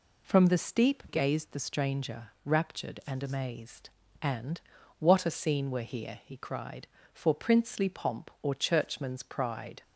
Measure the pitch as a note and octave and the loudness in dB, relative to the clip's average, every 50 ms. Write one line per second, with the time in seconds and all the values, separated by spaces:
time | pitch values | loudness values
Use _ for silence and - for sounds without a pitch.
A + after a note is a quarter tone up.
0 | _ _ _ _ _ - - F#3+ F#3 F3 F3+ E3 - - - - A#3 C4+ C4+ - | _ _ _ _ _ 4 6 8 8 8 6 2 0 -2 2 4 4 4 2 -2
1 | - - - E3 C#3 C#3 D3 D#3 - _ - C#3+ - - - D3+ C#3 C3+ C3+ C#3 | -10 -4 -2 0 2 2 2 0 -2 _ -10 -8 -8 -4 -2 -2 -2 0 -2 -2
2 | C3 - C3 A#2+ A#2 - _ _ _ C#3+ D3+ D#3 D#3 - - - - - - - | -4 -6 -8 -10 -12 -16 _ _ _ 0 2 2 2 -2 -8 -10 -10 -10 -10 -10
3 | - - C3 C3 C3+ C3 C3+ C3+ C3 B2+ A#2+ B2 A2+ A2 - - - - _ _ | -10 -8 -6 -6 -4 -4 -4 -6 -6 -6 -8 -12 -14 -16 -18 -20 -20 -20 _ _
4 | _ _ _ - - D3 B2+ A2+ A2 C3+ E3+ - _ _ - - - - _ _ | _ _ _ -4 -2 -2 -2 -2 -4 -8 -8 -8 _ _ -20 -20 -20 -20 _ _
5 | D#3 E3 F#3 F#3 - E3+ - - - E3 D3 C#3+ C#3 C3+ B2+ B2 A2+ A2 - A#2 | 6 6 6 6 4 -4 -4 -2 -2 -2 -2 0 -2 -4 -4 -6 -6 -6 -8 -8
6 | A2 A2+ A2+ A2 - - C#3+ B2+ - - C3+ B2 A#2 - B2 B2 - _ _ - | -8 -8 -12 -14 -14 -16 -16 -14 -10 -8 -8 -8 -8 -10 -12 -14 -16 _ _ -20
7 | - _ _ - - E3 D3+ - - - A#3 A#3 A3+ - - - G3 F#3+ - - | -20 _ _ 0 2 2 2 2 4 4 4 4 4 0 -2 -2 -2 -2 -2 -2
8 | - C3+ A2+ A#2 - - - _ - C#3+ C3+ _ - - E3+ D#3+ - - - - | -4 -4 -4 -4 -10 -16 -18 _ -4 -4 -2 _ 0 2 2 2 2 0 -6 -6
9 | C#3+ C3 B2+ B2+ - _ - - C3 A#2+ A2+ A2+ A2+ A2 - - - _ _ | -6 -6 -6 -8 -10 _ -4 -4 -4 -4 -4 -8 -10 -12 -14 -16 -20 _ _